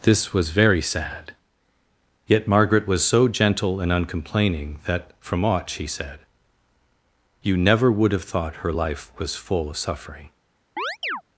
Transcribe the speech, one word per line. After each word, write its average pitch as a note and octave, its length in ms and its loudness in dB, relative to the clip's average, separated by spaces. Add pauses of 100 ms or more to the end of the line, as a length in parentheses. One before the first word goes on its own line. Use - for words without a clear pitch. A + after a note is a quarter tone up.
This - 300 2
was F2 160 0
very G2 320 4
sad; - 520 -8 (920)
yet G#2+ 220 4
Margaret G#2 400 4
was F#2 160 0
so B2 240 4
gentle G2+ 520 0
and F2 120 0
uncomplaining E2+ 960 -2
that F2 320 -4
from F#2 240 -4
aught G2 260 -2
she - 180 -10
said D2 320 -10 (1200)
you F#2+ 140 0
never A2 340 4
would G#2 220 2
have F#2+ 120 -4
thought E2 420 -6
her E2 60 -2
life D#2+ 480 -4
was D#2+ 160 -6
full D#2+ 360 -4
of D2 80 -10
suffering. D2+ 540 -10 (1080)